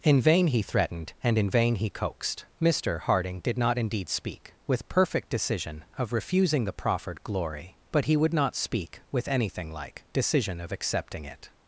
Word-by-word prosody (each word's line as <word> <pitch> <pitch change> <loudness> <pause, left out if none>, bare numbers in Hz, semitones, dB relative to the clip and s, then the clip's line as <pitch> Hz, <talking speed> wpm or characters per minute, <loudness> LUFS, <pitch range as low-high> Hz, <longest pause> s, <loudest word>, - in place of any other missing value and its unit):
In 145 -5 +7
vain 165 +7 +6
he 120 -8 +2
threatened 85 -4 -1
and 120 -3 +3
in 100 -2 +3
vain 120 +4 +4
he 110 0 -1
coaxed. - - -4
Mister 160 - +2
Harding 90 0 0
did 120 +4 -1
not 120 0 +2
indeed 110 -6 -2
speak - - -5
with - - -1
perfect - - +2
decision 75 0 -2
of 125 -3 -3
refusing 155 - +2
the 95 - -3
proffered - - -3
glory, 85 -3 -5
but 150 -3 +2
he 155 - +4
would 155 +2 +3
not 145 -4 +2
speak 95 -8 -3
with 125 -3 -1
anything 105 - -1
like 75 -3 -10
decision 85 -2 +1
of 85 - -9
accepting 75 - -3
it. 70 - -13
115 Hz, 180 wpm, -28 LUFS, 90-140 Hz, -, In